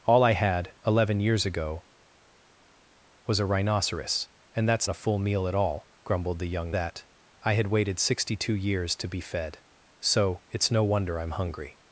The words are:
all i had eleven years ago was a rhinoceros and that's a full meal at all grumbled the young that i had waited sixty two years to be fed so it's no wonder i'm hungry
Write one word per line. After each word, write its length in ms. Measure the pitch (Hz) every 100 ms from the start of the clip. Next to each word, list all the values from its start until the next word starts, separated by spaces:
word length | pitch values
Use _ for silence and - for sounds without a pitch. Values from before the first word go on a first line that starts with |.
all 180 | - 123
i 100 | 120
had 400 | 101 104 90 90 -
eleven 340 | - 110 107 104
years 260 | 104 113
ago 380 | 98 87 78 80 - _ _ _ _ _ _ _ _ _ _ _ _ _ -
was 120 | 104
a 60 |
rhinoceros 840 | 98 98 101 107 - 82 - - - _ _
and 120 | - 110
that's 220 | 113 -
a 40 |
full 260 | 95 - 104
meal 280 | 101 101 92
at 80 |
all 340 | 95 95 73 - _
grumbled 360 | - 90 87 85
the 80 | 87
young 260 | 87 85
that 360 | 90 85 - - _ _ _
i 100 | 113
had 140 | 107 101
waited 300 | 107 101 90
sixty 360 | - 127 - 110
two 180 | -
years 420 | 104 98 95 85 -
to 100 | 95
be 120 | 92
fed 400 | - 87 80 - _ _ _ _
so 400 | - 117 98 90 _
it's 200 | 117 -
no 120 | 113
wonder 360 | 104 101 90 82
i'm 120 | 82
hungry 480 | 80 90 80 71 - _